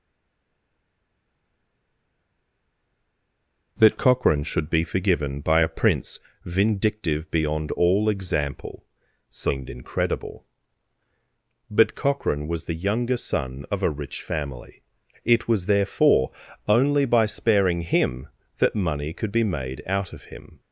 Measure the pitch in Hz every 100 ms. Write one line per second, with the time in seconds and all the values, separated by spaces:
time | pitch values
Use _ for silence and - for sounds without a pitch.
0 | _ _ _ _ _ _ _ _ _ _
1 | _ _ _ _ _ _ _ _ _ _
2 | _ _ _ _ _ _ _ _ _ _
3 | _ _ _ _ _ _ _ - 110 -
4 | 131 127 98 73 73 - 76 82 82 95
5 | 95 78 71 69 82 80 80 - 113 76
6 | - - _ _ 87 87 107 101 107 -
7 | 80 76 80 82 76 78 76 - 87 98
8 | 107 98 87 80 71 69 - - _ _
9 | _ _ _ - 82 69 65 64 - -
10 | 90 85 50 50 _ _ _ _ _ _
11 | _ _ _ _ _ _ _ 104 107 -
12 | 139 139 90 73 76 82 - 82 95 113
13 | 120 123 - 87 65 65 - 98 92 71
14 | 71 - - 82 71 64 - - _ _
15 | _ _ - 117 - 110 90 101 98 -
16 | 147 78 65 - - - - 123 143 143
17 | 135 120 110 - - 104 92 85 82 170
18 | 104 64 73 _ _ _ - 107 87 73
19 | 73 85 104 113 110 76 65 65 - 98
20 | 95 73 - 55 - 78 _